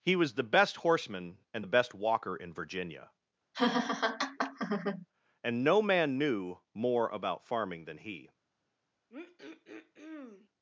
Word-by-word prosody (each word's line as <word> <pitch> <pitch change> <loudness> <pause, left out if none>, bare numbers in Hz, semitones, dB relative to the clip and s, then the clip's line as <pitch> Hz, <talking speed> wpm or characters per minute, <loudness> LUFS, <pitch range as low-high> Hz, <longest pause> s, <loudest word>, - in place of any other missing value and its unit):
He 180 +1 +4
was 170 -6 +2
the 135 - -1
best 195 - +5
horseman 105 - -1 0.2
and 110 -2 -6
the - - -6
best 125 0 +5
walker 105 -2 -1
in 85 -1 -13
Virginia. 90 -1 -9 2.3
And 120 +1 -1
no 195 +8 +6
man 170 -10 +3
knew 95 -11 -2
more 120 -2 +1
about 105 -1 -5
farming 95 -9 -4
than - - -13
he. - - -13
120 Hz, 115 wpm, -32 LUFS, 95-155 Hz, 2.3 s, no